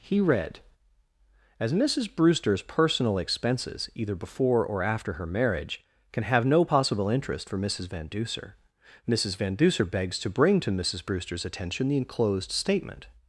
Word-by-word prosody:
He 200 - +1
read: 180 -6 +1 1.0
"As 115 +6 -1
Missus 275 - +2
Brewster's 165 - +3
personal 135 - +2
expenses, 120 +8 -2
either 105 -3 -4
before 125 +6 +1
or 100 -3 -3
after 110 0 -2
her 90 -3 -8
marriage, 105 +3 -2 0.3
can 120 - -3
have 120 +2 +3
no 155 +7 +5
possible 135 - +2
interest 130 +5 -3
for 100 - -5
Missus 95 -2 -3
Van 85 -3 -9
Duser, 110 +6 -6 0.5
Missus 110 -5 +1
Van 95 -1 -3
Duser 175 - +4
begs 95 0 -3
to 115 - -4
bring 185 - +5
to 115 - -2
Missus 90 -1 -1
Brewster's 90 -2 -5
attention 100 +8 -4
the 145 - +2
enclosed 105 -7 -1
statement. 195 -2 -2
110 Hz, 160 wpm, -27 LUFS, 95-140 Hz, 1.0 s, no